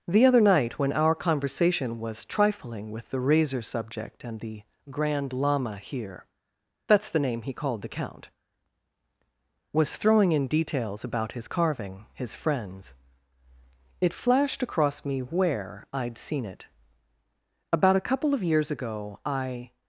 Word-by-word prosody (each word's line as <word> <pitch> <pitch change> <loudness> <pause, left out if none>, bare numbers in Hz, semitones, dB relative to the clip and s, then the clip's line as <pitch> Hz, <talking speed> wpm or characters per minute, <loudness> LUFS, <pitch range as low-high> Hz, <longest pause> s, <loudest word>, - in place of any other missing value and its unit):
The 210 +8 +6
other 250 -2 +8
night 175 - +4
when 140 -1 +2
our 155 +2 +4
conversation 145 -5 +1
was 110 -1 -6
trifling 125 - 0
with 110 +2 -10
the 130 - -2
razor 140 -1 +3
subject 110 0 -7
and 115 -2 -7
the 110 -1 -9 0.3
Grand 145 -1 -1
Lama 130 -4 0
here" 100 -3 -8 0.6
that's 210 0 +5
the 160 - +1
name 120 -5 -2
he 135 - -5
called 125 -8 -3
the - - -9
count - - -8 1.4
"was 155 -1 +2
throwing 215 -4 +5
in 140 -4 +2
details 130 -9 -1
about 115 -3 -3
his 120 -2 -8
carving 110 - -2
his 125 -4 -6
friends, 95 - -4 1.1
it 180 -1 +2
flashed 260 +2 +2
across 150 - 0
me 135 -2 -2
where 125 - -2
I'd 120 -4 -4
seen 140 -7 -3
it. 95 - -11 1.1
About 190 0 +6
a 190 - -4
couple 280 +3 +1
of 260 - 0
years 155 -3 +2
ago 105 -7 -6
I 130 -3 -4
135 Hz, 145 wpm, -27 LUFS, 115-165 Hz, 1.4 s, other